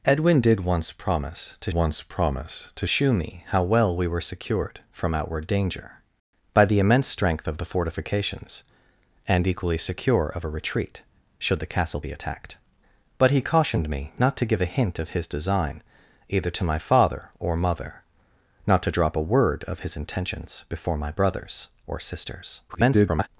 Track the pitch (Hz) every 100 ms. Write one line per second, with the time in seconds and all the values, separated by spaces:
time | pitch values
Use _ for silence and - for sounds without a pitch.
0 | - 143 165 160 113 101 90 87 80 -
1 | - 82 71 - - - - 82 80 -
2 | - - 82 65 71 - - - 95 -
3 | 139 107 78 85 - 95 90 113 104 87
4 | 87 85 - 90 - 107 80 - _ -
5 | 87 80 80 80 78 101 95 - - -
6 | _ _ _ _ _ 107 101 104 98 127
7 | 135 - 92 80 - 80 82 90 82 -
8 | - 101 98 - - - _ _ _ _
9 | _ _ - 92 90 87 87 82 - 87
10 | - 110 78 87 82 78 - 117 - -
11 | _ _ _ _ - 87 - - 82 -
12 | 71 71 - - - - _ _ _ _
13 | _ _ 131 139 - 165 151 - 76 71
14 | 71 - 127 - 113 104 90 - 107 -
15 | 80 87 80 73 85 98 76 - _ _
16 | _ _ - 98 90 - 87 78 - 127
17 | 98 - - _ 90 82 90 85 - -
18 | _ _ _ _ _ _ - 92 - 80
19 | 80 78 80 123 101 71 - 82 85 -
20 | 76 - 92 - - - - 80 - 78
21 | 73 73 98 80 - - - _ - -
22 | - - - 87 - - _ - 120 107
23 | 101 80 -